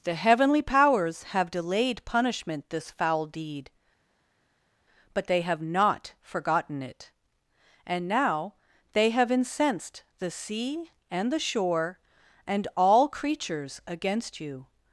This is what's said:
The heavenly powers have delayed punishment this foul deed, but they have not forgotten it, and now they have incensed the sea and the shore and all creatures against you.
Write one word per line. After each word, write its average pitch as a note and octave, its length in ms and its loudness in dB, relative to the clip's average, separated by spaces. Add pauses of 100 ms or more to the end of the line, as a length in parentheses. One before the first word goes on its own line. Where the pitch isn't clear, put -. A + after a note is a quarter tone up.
The E3+ 120 -2
heavenly A#3+ 460 6
powers B3+ 600 4
have F3+ 280 -2
delayed F#3+ 540 -2
punishment A#3 640 -2
this - 200 -6
foul D#3+ 380 0
deed, D3+ 420 -10 (1400)
but G3 140 -4
they F3+ 140 2
have E3+ 200 -2
not F3+ 640 0
forgotten D#3 600 -2
it, - 280 -16 (760)
and F3 220 -6
now G3 480 -2 (380)
they A3 180 4
have A#3+ 220 2
incensed B3+ 720 0 (160)
the F3+ 100 -4
sea C4 640 -8 (180)
and G3+ 220 -2
the D#4 80 0
shore F3 580 -2 (480)
and G3+ 300 -2
all G#3 320 6
creatures F3 760 -6
against F#3+ 540 -6
you. C3+ 260 -10 (260)